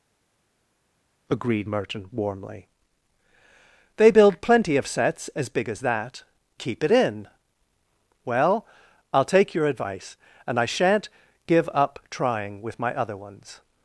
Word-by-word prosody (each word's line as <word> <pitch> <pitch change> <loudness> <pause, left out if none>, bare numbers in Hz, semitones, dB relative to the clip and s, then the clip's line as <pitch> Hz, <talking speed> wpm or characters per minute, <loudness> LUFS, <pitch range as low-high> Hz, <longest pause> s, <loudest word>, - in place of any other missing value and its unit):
agreed 110 -4 -2
Merton 105 -1 -7
warmly. 100 -2 -8 1.3
"They 220 +1 +9
build 205 -5 +7
plenty 225 -11 +4
of 130 - -2
sets - - -2
as - - -6
big - - -4
as - - -8
that. - - -4 0.3
Keep - - -8
it 155 - +1
in!" 175 - +2 1.0
"Well, - - +1 0.5
I'll 135 0 +4
take 190 +6 +3
your 160 -4 0
advice. 100 -10 -6 0.3
And 125 -2 -1
I 120 - +2
shan't 185 - +1 0.4
give 165 -1 +3
up 140 -1 0
trying 105 -6 -4
with 115 0 -11
my 120 0 -3
other 110 -2 -4
ones. 100 0 -18
120 Hz, 130 wpm, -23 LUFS, -, 1.3 s, They